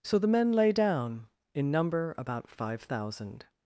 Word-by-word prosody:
So 210 - +3
the 210 +1 +2
men 235 +1 +4
lay 220 -1 +6
down, 125 - 0 0.3
in 140 -1 -1
number 165 +1 0
about 125 -2 -7
five 110 0 -6
thousand. 105 -4 -8
145 Hz, 165 wpm, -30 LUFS, -, 0.3 s, lay